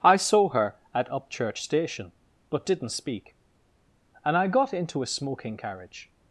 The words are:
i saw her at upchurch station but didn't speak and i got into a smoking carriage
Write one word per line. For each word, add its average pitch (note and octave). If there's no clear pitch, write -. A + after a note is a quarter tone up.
i F#3
saw G3+
her G#2+
at B2
upchurch B2+
station D3
but C#3+
didn't D#3+
speak -
and D3+
i F#3+
got B3+
into E3
a B2
smoking B2+
carriage F#2+